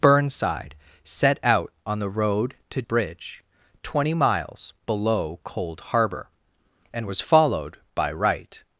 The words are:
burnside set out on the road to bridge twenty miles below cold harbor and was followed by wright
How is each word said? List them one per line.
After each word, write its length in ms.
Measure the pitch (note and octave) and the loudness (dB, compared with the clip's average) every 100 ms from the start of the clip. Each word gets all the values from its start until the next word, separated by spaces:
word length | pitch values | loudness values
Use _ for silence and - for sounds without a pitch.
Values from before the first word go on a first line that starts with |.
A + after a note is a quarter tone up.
burnside 720 | C#3+ C#3+ C#3+ - F#2+ D#2 - - - _ | 6 4 2 0 -2 -4 -10 -18 -20 _
set 360 | - - C#3 C#3+ | -2 2 2 2
out 280 | B2 G#2+ E2 _ | 2 2 0 _
on 140 | - G#2+ | -6 -4
the 100 | G2+ | -4
road 460 | G#2 G#2+ G2+ B2 - _ | 0 0 0 -2 -8 _
to 100 | C3 | -10
bridge 640 | A#2 A#2 F2+ E2+ - - _ _ _ _ | -2 -2 -2 -8 -18 -18 _ _ _ _
twenty 320 | - D3 D3 | -4 -2 0
miles 580 | E3 C3+ F#2+ D#2+ - - _ - | 2 2 2 -2 -12 -18 _ -4
below 540 | G#2 G#2+ G#2+ D#2+ E2+ | 0 2 0 -2 -8
cold 380 | - - F2 D#2+ | -8 -6 -6 -8
harbor 500 | - A#2 A2 - - _ _ _ _ _ _ | -2 0 0 -2 -12 _ _ _ _ _ _
and 120 | A#2 A2+ | -10 -6
was 140 | - | -6
followed 580 | - D#3+ D3+ F2+ D2+ - _ | 4 4 4 0 -6 -14 _
by 180 | - D2+ | -2 -2
wright 480 | D#2 G#2 D#2+ - - _ | 0 0 -2 -8 -20 _